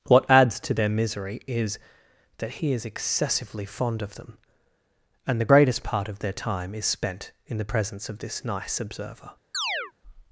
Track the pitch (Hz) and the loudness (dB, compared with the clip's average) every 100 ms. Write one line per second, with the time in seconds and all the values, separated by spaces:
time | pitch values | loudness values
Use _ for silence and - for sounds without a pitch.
0 | - 127 - 131 127 - - 110 104 107 | 8 6 10 8 8 2 -4 0 2 2
1 | 113 104 98 113 - 117 110 - - _ | 0 -2 -8 -8 -6 -2 -2 -6 -14 _
2 | _ _ _ - 113 - 151 123 110 - | _ _ _ -10 -10 -4 -2 -2 -4 -6
3 | - - 147 - 117 107 101 - 123 113 | -4 -2 0 -2 -4 -8 -8 -2 -2 -2
4 | 104 - - - _ _ _ _ _ _ | -6 -8 -14 -20 _ _ _ _ _ _
5 | _ _ - 117 110 139 135 120 - 107 | _ _ -2 0 8 8 8 2 -2 -4
6 | 95 101 101 - - 95 90 107 - - | -4 -6 -6 -4 -4 -4 -4 -6 -4 -2
7 | 101 92 - _ - 110 107 113 101 98 | -4 -6 -14 _ -8 -6 -2 -2 -2 -6
8 | - 104 110 - 117 98 - - 107 - | -10 -8 -8 -6 -4 -4 -4 -6 -6 -8
9 | 107 107 - - _ - 855 740 1077 _ | -10 -12 -18 -20 _ -6 -4 -4 -8 _
10 | - - - | -20 -20 -20